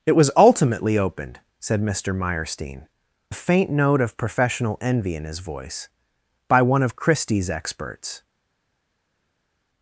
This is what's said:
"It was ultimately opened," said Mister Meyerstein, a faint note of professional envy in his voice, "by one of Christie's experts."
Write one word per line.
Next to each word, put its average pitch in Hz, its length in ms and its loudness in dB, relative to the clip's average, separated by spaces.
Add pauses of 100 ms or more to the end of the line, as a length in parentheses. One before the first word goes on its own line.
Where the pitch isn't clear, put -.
"It 156 80 4
was 147 260 6
ultimately 120 600 4
opened," 76 440 -4 (180)
said 107 220 -2
Mister 98 320 -4
Meyerstein, 80 720 -6 (400)
a - 140 -14
faint 185 260 2
note 143 320 2
of 117 160 -2
professional 120 640 -2
envy 113 340 -2
in 78 120 -8
his 80 140 -10
voice, 73 480 -12 (600)
"by 127 140 4
one 131 200 2
of 123 140 -2
Christie's 104 540 -2
experts." - 720 -12 (1600)